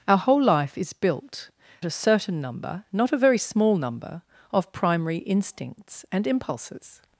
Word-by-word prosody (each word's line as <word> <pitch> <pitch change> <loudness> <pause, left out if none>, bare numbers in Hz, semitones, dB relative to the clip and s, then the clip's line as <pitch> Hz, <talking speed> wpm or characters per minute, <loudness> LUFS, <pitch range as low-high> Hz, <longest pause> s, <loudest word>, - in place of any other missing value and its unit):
Our 195 0 +7
whole 265 +8 +4
life 145 - +3
is 170 -7 -5
built 195 - -3 0.4
a 170 - -3
certain 205 -2 +1
number 160 - -9
not 235 +7 0
a - - +4
very 265 -3 +5
small 215 +1 +2
number 145 +4 -7 0.3
of 195 -1 0
primary 170 -2 0
instincts 200 +1 -5
and 190 +3 -1
impulses. 260 - -5
195 Hz, 150 wpm, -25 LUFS, 170-220 Hz, 0.4 s, Our